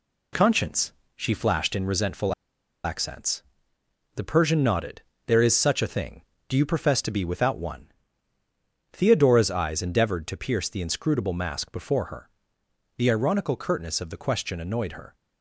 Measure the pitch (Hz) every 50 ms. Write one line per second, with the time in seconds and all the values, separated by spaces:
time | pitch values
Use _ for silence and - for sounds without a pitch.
0 | _ _ _ _ _ _ - - 185 226 220 - - 80 - - - - _ _
1 | _ _ _ - - - 107 - - 110 90 80 - - - 101 95 95 95 90
2 | 107 98 87 - 107 98 95 _ _ _ _ _ _ _ _ _ - 82 78 -
3 | - - - - - - - - _ _ _ _ _ _ _ _ _ _ _ _
4 | _ _ _ - 101 - - 165 165 143 165 156 135 120 95 85 82 - - -
5 | _ _ _ _ _ - 117 117 117 117 - - - 143 135 - 113 - - 107
6 | 78 58 - - _ _ _ _ _ _ 131 135 147 - 170 151 - 156 135 -
7 | - - 101 101 92 85 87 - 123 131 113 - 85 80 67 64 - _ _ _
8 | _ _ _ _ _ _ _ _ _ _ _ _ _ _ _ _ _ _ - -
9 | 180 214 233 160 143 131 120 117 107 98 90 90 85 78 78 - 90 90 85 113
10 | 113 107 95 85 78 - - - - - 123 98 - - - 101 87 82 - -
11 | - 156 151 123 95 95 87 87 90 82 71 - - _ - 90 - - 143 135
12 | 87 - - - - _ _ _ _ _ _ _ _ _ _ _ _ _ _ -
13 | 123 123 113 107 117 151 202 202 196 - 127 - - - 180 - 82 82 - -
14 | 90 82 92 - - - 120 - - - 95 85 82 90 107 120 107 90 - -
15 | 80 - _ _ _ _ _ _